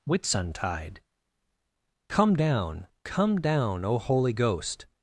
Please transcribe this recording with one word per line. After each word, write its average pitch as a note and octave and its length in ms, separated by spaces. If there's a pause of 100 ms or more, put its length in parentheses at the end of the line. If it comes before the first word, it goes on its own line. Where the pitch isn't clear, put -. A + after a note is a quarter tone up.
WHITSUNTIDE. F2 920 (1080)
Come G#3 260
down! G2+ 520 (160)
come G#3 360
down! B2+ 460
O A2+ 140
Holy B2+ 340
Ghost! A2 540 (180)